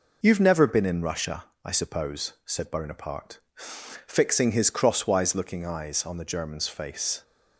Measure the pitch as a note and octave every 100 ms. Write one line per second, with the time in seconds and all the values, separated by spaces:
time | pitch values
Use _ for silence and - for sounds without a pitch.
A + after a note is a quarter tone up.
0 | _ _ G#3 G#3 F#3 F3 C3+ A#2 G2 F2
1 | E2 D#2 - D#2 - _ - F#2 E2+ E2
2 | D2 D2 - _ - - E2 D#2+ D2+ D2+
3 | D2+ C#2+ _ - _ - - - - -
4 | - - D3 - A#2+ A2 G#2+ - B2 -
5 | - F#2+ F2+ F#2+ F2 F2+ E2+ E2 D2+ D2+
6 | E2+ F2 E2 F2 D#2 D2+ - - D2 -
7 | - - _ _ _